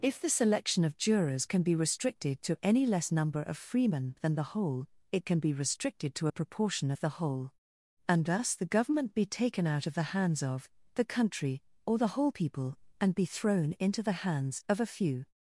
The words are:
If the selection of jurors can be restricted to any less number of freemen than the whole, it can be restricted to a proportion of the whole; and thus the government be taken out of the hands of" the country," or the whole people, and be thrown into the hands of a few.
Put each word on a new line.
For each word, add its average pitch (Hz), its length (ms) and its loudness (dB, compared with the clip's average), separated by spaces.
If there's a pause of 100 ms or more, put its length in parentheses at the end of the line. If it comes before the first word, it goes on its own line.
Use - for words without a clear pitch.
If 262 180 0
the 339 120 -2
selection 208 520 2
of 151 140 0
jurors 165 480 2
can 185 160 2
be 170 140 4
restricted 160 680 -2
to 165 220 -2
any 247 240 4
less 185 240 0
number 156 320 0
of 160 120 -6
freemen 151 680 0
than 156 120 2
the 151 240 -4
whole, 143 300 -2 (240)
it 185 160 -2
can 170 120 2
be 151 140 0
restricted 143 640 -4
to 160 120 -2
a 151 60 2
proportion 160 640 -2
of 139 100 -4
the 151 160 -2
whole; 135 380 -4 (520)
and 170 200 4
thus 190 280 0
the - 120 -4
government 247 480 0
be 214 100 2
taken 208 420 0
out 147 200 0
of 160 80 -4
the 160 180 -2
hands 180 300 0
of" 131 260 -4 (280)
the 240 100 2
country," 151 560 -2 (240)
or 226 100 0
the 226 160 0
whole 285 200 0
people, 139 460 -4 (240)
and 190 140 2
be 190 120 2
thrown 175 480 0
into 196 280 -2
the 196 240 -2
hands 135 420 -2
of 208 120 0
a 233 80 0
few. 139 380 -2 (220)